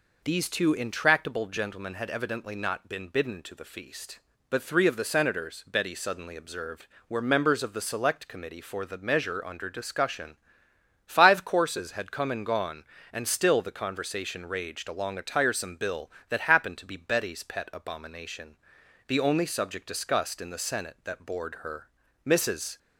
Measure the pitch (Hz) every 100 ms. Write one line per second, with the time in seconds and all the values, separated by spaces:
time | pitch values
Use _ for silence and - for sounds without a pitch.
0 | _ _ - 175 - - 170 156 120 -
1 | 156 156 - 117 104 104 104 95 98 92
2 | 117 117 113 113 107 104 101 92 - 95
3 | 92 131 131 92 - 87 78 - 65 -
4 | - - _ _ _ 131 - 156 185 113
5 | 107 156 151 90 80 - - 104 95 82
6 | - 90 85 82 82 87 82 80 - -
7 | _ 117 123 139 147 135 117 107 - 110
8 | 131 - - 95 82 82 - 101 98 92
9 | 101 151 107 90 92 87 95 120 - -
10 | 139 - 78 78 _ _ _ _ _ _
11 | - - 180 196 - 180 165 - 87 104
12 | 98 - 139 117 104 113 90 78 - -
13 | - - 120 - 180 131 98 - 98 95
14 | 90 101 92 92 87 92 85 78 - 85
15 | 98 95 - 143 135 113 92 87 104 85
16 | 73 - _ 117 - 160 - 87 95 90
17 | 85 117 104 80 - - - 87 85 80
18 | 80 82 82 - 78 - _ - - _
19 | - 135 139 156 170 - 95 95 - -
20 | - 123 82 - 87 87 - 120 82 -
21 | - 87 90 90 82 - 80 78 - _
22 | _ _ 131 165 - 85 - - _